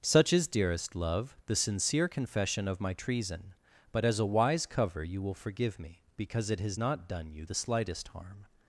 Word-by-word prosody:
Such 155 +1 +8
is, 175 -3 +6
dearest 90 - 0
love, 85 +9 -2
the 110 - -1
sincere 110 - +3
confession 105 - -1
of 95 -1 -3
my 95 -2 -2
treason, 100 -4 -4 0.4
but 115 +1 +1
as 115 -2 +4
a 110 - +3
wise 115 +11 +4
cover 90 -10 -1
you 95 +4 -6
will 100 0 -3
forgive 110 +1 -4
me 85 +1 -15 0.2
because 110 +1 -3
it 110 - 0
has 105 +1 -3
not 120 -3 -1
done 80 -3 -7
you 75 +1 -12
the 80 - -9
slightest 115 -7 -1
harm. 100 +2 -16
105 Hz, 195 wpm, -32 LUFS, 90-115 Hz, 0.4 s, Such